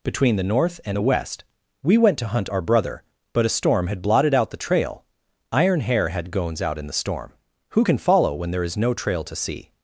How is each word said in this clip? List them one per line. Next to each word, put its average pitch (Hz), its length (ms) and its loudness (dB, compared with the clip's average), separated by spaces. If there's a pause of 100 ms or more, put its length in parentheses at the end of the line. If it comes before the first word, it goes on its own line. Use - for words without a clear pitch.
"Between 123 320 0
the 95 80 -2
north 131 400 0
and 101 140 -4
the 104 60 0
west. 107 440 -2 (380)
We 185 140 4
went 220 220 4
to 107 100 -6
hunt 104 200 -2
our 95 140 -2
brother. 85 420 0 (300)
But 117 120 2
a 113 40 0
storm 101 380 0
had 95 140 -4
blotted 123 320 2
out 123 180 2
the - 60 -12
trail. 110 480 -2 (460)
Iron 165 300 2
Hair 104 280 0
had 87 220 -6
gones 85 300 -2
out 80 160 -2
in 73 100 -8
the 73 60 -10
storm. 69 400 -6 (360)
Who 226 160 2
can 160 160 2
follow 143 360 2
when 85 160 -4
there 90 120 0
is 85 140 -4
no 117 180 0
trail 85 300 -2
to - 120 -12
see?" - 340 -8 (120)